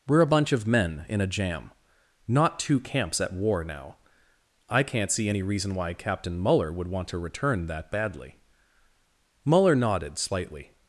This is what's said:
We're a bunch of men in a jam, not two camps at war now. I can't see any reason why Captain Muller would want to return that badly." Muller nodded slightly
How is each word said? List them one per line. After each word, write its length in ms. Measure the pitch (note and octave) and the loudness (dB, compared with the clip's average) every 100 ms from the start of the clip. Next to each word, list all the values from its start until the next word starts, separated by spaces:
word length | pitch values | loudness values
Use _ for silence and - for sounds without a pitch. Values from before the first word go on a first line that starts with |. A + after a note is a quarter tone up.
| - | 4
We're 140 | D3+ | 4
a 60 | D#3 | 6
bunch 240 | D3+ D3 | 4 4
of 140 | B2+ | 0
men 400 | G#2+ A#2+ F2 D2+ D#2+ | 4 2 2 -4 -4
in 140 | G#2+ | 0
a 60 | F#2+ | 0
jam, 440 | F#2 F#2 D#2+ A#1+ _ _ _ _ _ - | 0 -2 -4 -10 _ _ _ _ _ 0
not 320 | C3 E3 - | 2 2 0
two 200 | - C#3 | 0 0
camps 420 | - C#3+ F2 - | 0 -4 -2 -2
at 120 | F#2+ | -2
war 300 | F#2 G#2+ F#2+ | 0 0 0
now. 340 | D#2+ D2 C2+ - _ _ _ _ _ _ _ | -2 -10 -12 -18 _ _ _ _ _ _ _
I 140 | A#2 | 0
can't 300 | C#3 A#2+ G2 | 2 -2 0
see 180 | - G#2 | 0 0
any 140 | G#2 | 0
reason 340 | F#2+ G2+ G2 F#2 | 0 -2 -2 -4
why 180 | F2 | -4
Captain 440 | F2 G#2+ F#2 F2+ F2 | -6 -6 -4 -4 -2
Muller 340 | G2+ D#3 D#2 | 2 2 2
would 160 | F2 F2+ | -4 -6
want 220 | F#2 F2 | -6 -6
to 80 | F2+ | -6
return 480 | E2+ - C#3+ G#2+ E2 | -8 -4 -2 -2 -4
that 260 | D#2 - | -8 -6
badly." 480 | G#2 G#2+ D2 B1+ _ _ _ _ _ _ _ _ _ _ _ | -4 -4 -8 -16 _ _ _ _ _ _ _ _ _ _ _
Muller 320 | C#3 E3+ F#3+ C3+ | 2 6 6 4
nodded 420 | A#2 F#2+ D2+ D2 | 2 0 -4 -8
slightly 540 | - F#2+ F2+ D2 - _ | -4 -4 -4 -10 -16 _